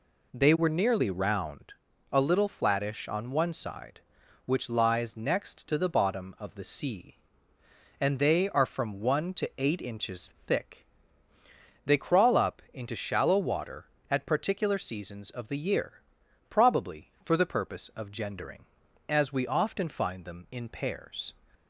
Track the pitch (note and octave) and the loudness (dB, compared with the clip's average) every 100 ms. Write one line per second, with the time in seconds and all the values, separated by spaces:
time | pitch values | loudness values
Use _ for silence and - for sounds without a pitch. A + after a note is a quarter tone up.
0 | _ _ _ B2 C#3 D#3+ E3 D#3+ A3+ A3 | _ _ _ 4 6 6 4 2 2 2
1 | A2+ F2+ F#2+ G#2 D#2+ D2 - - _ _ | 2 2 0 0 -2 -8 -18 -20 _ _
2 | _ C#3 C#3 F3+ G3+ - A2 G2 G#2 G#2+ | _ 2 4 2 2 0 0 2 -2 -6
3 | - G#2+ A#2+ C#3 E3+ D#3+ - - A1+ - | -6 -6 -2 -2 0 -2 -6 -8 -14 -20
4 | _ _ _ _ - B2+ - A#2 A2+ A#2 | _ _ _ _ -2 0 2 2 4 2
5 | A#2 A2+ A#2 F#3+ - - - D3+ F3+ A#2+ | -2 -2 -2 -2 -4 -10 -4 -2 2 2
6 | G2 F#2+ F#2 - G2+ - F#2+ - C#3+ G2 | 2 -2 -10 -10 -12 -8 -2 -2 -2 -6
7 | - _ _ _ _ _ _ _ _ _ | -12 _ _ _ _ _ _ _ _ _
8 | C#3+ C3+ C#3+ E3 G3 D3 C3 - A2+ G2 | -2 2 4 4 2 2 0 0 -4 -2
9 | A2+ C#3 F3 F#3 - - C#3 F3+ B2 A2 | 0 0 -2 -4 -4 -2 -2 0 -6 -6
10 | - F#2 - _ - C3 - - _ _ | -8 -8 -10 _ -2 -2 -2 -20 _ _
11 | _ _ _ _ - - - _ C3+ C#3+ | _ _ _ _ -20 -20 -20 _ 0 0
12 | - F3+ A#3+ E3+ G2 - - C3+ A#2+ G#2+ | 4 4 6 6 2 -2 -18 -14 -8 -8
13 | - G#2+ C#3 G3 D#3 F2 D2+ C#2 - _ | -2 2 4 2 0 -4 -4 -12 -16 _
14 | _ C#3 - D3+ - G3 G#3 G3 - G#2+ | _ -4 0 -2 0 0 0 -2 -4 -6
15 | G2+ G2+ G2+ B2+ A2+ C#3+ E3 F3+ D#2+ - | -8 -8 -10 -10 -6 -6 0 -2 -2 -14
16 | _ _ _ _ _ - A#3 E3 F#2 D#2 | _ _ _ _ _ 4 6 4 -4 -12
17 | - _ - E3 - A#2 F#2+ F#2 - - | -16 _ 0 2 2 0 -2 -8 -8 -8
18 | G#2 G2+ G#2 F#2 D2+ - - _ _ _ | -8 -6 -6 -6 -12 -14 -20 _ _ _
19 | - D3+ C#3+ C3+ A#2+ C#3+ G3 - E3+ - | -2 0 2 -2 0 0 0 -2 -6 -2
20 | F#2 F#2 F2 F2 - B2 A#2 - B2+ E2+ | -4 -4 -12 -14 -10 -8 -8 -6 -6 -6
21 | - - - - _ _ | -10 -12 -12 -14 _ _